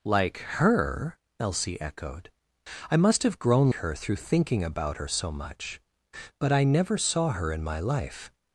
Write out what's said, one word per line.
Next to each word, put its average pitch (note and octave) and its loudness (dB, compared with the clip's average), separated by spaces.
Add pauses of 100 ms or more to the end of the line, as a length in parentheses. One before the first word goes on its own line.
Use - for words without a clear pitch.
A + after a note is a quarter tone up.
"Like G2+ 2 (180)
her?" D#3 0 (200)
Elsie F2+ -4
echoed. D2+ -10 (580)
"I D#3+ 4
must G3+ 6
have A#3+ 0
grown B2+ 6
her D#2+ -4
through G2 -4
thinking C3+ 0
about D#2+ -4
her C#2+ -6
so - -4
much! - -10 (600)
But C#3 2
I C#3 4
never E3 2
saw E3 0
her E2 -2
in D#2+ -4
my D#2 -4
life." A#2 -6 (220)